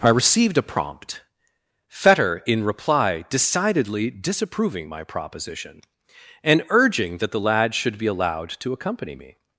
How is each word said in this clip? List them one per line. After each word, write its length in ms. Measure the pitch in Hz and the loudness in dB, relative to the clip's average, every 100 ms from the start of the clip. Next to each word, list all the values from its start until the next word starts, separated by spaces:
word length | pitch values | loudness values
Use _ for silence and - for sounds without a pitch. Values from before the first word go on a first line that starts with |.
I 60 | 120 | 6
received 480 | 117 - 220 233 151 | 4 4 4 4 2
a 60 | |
prompt 580 | - - 73 - - - _ _ _ _ _ _ _ | -2 -4 -4 -10 -16 -16 _ _ _ _ _ _ _
fetter 540 | - 196 190 101 85 - | 4 6 6 4 0 0
in 160 | 113 | 0
reply 600 | 104 107 - 147 104 82 87 | 0 -2 0 2 2 -2 -4
decidedly 800 | 131 - 180 208 175 104 104 117 | -2 0 0 0 0 -2 -2 -4
disapproving 800 | 113 120 202 208 - 220 98 78 | -6 -6 -4 -6 -2 -2 -4 -10
my 160 | 78 | -12
proposition, 800 | 80 87 78 78 80 80 73 73 _ _ _ - - - | -8 -8 -8 -12 -12 -12 -14 -18 _ _ _ -20 -20 -4
and 220 | 156 156 - | 2 2 4
urging 480 | 220 262 180 90 87 | 2 2 0 -4 -2
that 140 | 110 | -4
the 80 | 110 | 0
lad 340 | 104 110 113 | 0 2 2
should 240 | - 123 104 | 0 -4 -2
be 80 | 110 | -4
allowed 420 | 92 90 80 87 - | 0 -2 -2 -8 -8
to 120 | 127 | -8
accompany 420 | 127 190 233 80 | -6 -6 -8 -10
me. 220 | 67 65 _ _ | -14 -18 _ _